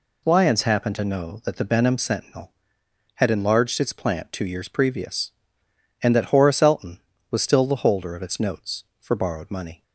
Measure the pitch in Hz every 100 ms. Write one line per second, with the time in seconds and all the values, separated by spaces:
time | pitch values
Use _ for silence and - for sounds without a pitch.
0 | _ _ - 175 180 110 117 104 107 98
1 | 104 95 85 107 - - 101 113 123 127
2 | - 98 - 82 85 _ _ _ _ _
3 | _ - 123 107 101 110 120 - 139 -
4 | 120 87 - - 98 90 92 - 135 127
5 | 87 - - _ _ _ _ _ _ _
6 | 120 120 98 139 143 135 151 156 87 92
7 | _ _ _ 113 - 135 131 139 120 101
8 | 87 87 92 - 104 80 - - _ _
9 | _ 104 92 80 80 95 85 82 _